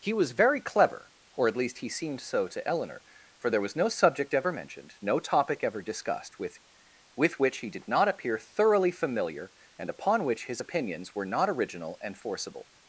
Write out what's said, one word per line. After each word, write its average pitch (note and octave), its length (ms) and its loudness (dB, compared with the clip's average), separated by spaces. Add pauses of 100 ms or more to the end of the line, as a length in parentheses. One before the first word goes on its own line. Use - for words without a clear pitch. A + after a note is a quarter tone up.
He G#3 120 -2
was F3+ 180 2
very A#3 280 4
clever, - 540 2 (200)
or B2+ 140 2
at A2 80 2
least B2 220 -2
he B2 120 -6
seemed C#3+ 320 -6
so G2+ 260 0
to - 200 -8
Eleanor; C3+ 360 -4 (340)
for A#2+ 140 -2
there G#2+ 100 2
was G2+ 140 -4
no E3+ 120 2
subject D#3+ 460 2
ever C#3 180 2
mentioned, - 480 -12
no G#2 200 0
topic D3+ 440 0
ever G#2+ 200 -2
discussed, - 560 -6
with F#2 200 -6 (560)
with D#3 240 2
which C3+ 200 2
he A2+ 100 -8
did - 180 -12
not D#3 200 4
appear A#2+ 320 -2
thoroughly G#3 500 4
familiar, F#2+ 640 -4 (240)
and F2 120 -6
upon G#3 340 0
which B2+ 220 -2
his A#2+ 160 -6
opinions F#2 560 -6
were G2+ 100 -2
not C3 240 0
original F2+ 540 -4
and G2 160 -10
forcible. - 520 -8 (200)